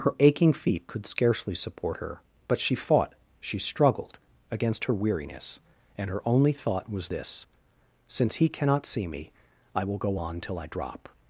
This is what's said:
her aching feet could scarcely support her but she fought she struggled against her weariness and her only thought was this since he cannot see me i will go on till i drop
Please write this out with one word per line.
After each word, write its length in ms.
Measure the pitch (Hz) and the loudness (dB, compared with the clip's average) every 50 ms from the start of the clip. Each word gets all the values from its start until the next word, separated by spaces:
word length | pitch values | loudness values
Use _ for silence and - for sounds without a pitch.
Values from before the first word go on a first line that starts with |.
her 140 | - 135 - - | 2 0 4 6
aching 320 | 143 147 147 - 170 160 147 | 6 6 6 8 4 4 4
feet 340 | - - - 101 82 - | 4 0 0 0 0 -4
could 180 | - - 110 104 | -8 -10 -4 -4
scarcely 480 | - - - 123 120 113 - - 107 87 | -2 0 2 4 2 2 2 -2 -6 -4
support 440 | - - - - - - 82 82 | -4 -6 -6 -8 -6 -6 -4 -4
her 240 | - - 80 76 - _ _ _ _ _ | -4 -8 -10 -12 -14 _ _ _ _ _
but 120 | - 127 - | -2 -2 0
she 140 | - - 135 | 0 -2 -2
fought 400 | - - - 160 120 82 - _ _ _ _ _ _ | -2 2 4 4 4 4 0 _ _ _ _ _ _
she 200 | - - - 95 | -10 -8 -2 0
struggled 600 | - - - - 147 139 - - - - - - _ _ _ _ _ _ | 0 0 2 4 4 4 4 2 -10 -12 -18 -20 _ _ _ _ _ _
against 360 | 113 104 117 117 107 - - | -6 -2 -2 0 0 0 0
her 80 | - 117 | -2 -2
weariness 680 | 95 104 107 98 80 71 71 71 64 - - - - _ _ _ _ _ _ _ | 0 0 0 0 -2 -4 -8 -10 -10 -10 -10 -10 -12 _ _ _ _ _ _ _
and 120 | - 98 95 | -8 -6 -4
her 120 | 95 101 - | -6 -4 0
only 240 | 117 120 131 139 147 | 2 4 4 4 4
thought 380 | 143 - - 113 95 95 - - | 2 0 -2 -2 -2 -2 -4 -6
was 180 | 104 95 90 | -8 -6 -4
this 400 | - 90 78 - - - - - _ _ _ _ _ _ _ _ _ _ _ _ | -4 -6 -6 -6 -6 -8 -8 -10 _ _ _ _ _ _ _ _ _ _ _ _
since 300 | _ - - 123 107 - | _ -2 0 0 0 2
he 120 | - 160 156 | 2 0 0
cannot 380 | - - 147 143 139 143 - | 0 0 2 2 2 2 2
see 220 | - - 123 98 85 | -2 -2 -2 -4 -6
me 240 | 76 71 78 - _ _ _ _ _ _ _ _ _ | -8 -10 -12 -14 _ _ _ _ _ _ _ _ _
i 100 | 98 98 | -4 -2
will 140 | 98 101 98 | -2 -4 -2
go 180 | - 104 98 | -2 -2 -2
on 260 | 92 85 82 85 85 | -2 -4 -6 -6 -8
till 180 | - - 95 87 | -8 -8 -8 -8
i 80 | 78 | -8
drop 420 | 76 - 90 71 62 - - _ - _ _ _ | -8 -8 -8 -8 -8 -10 -14 _ -20 _ _ _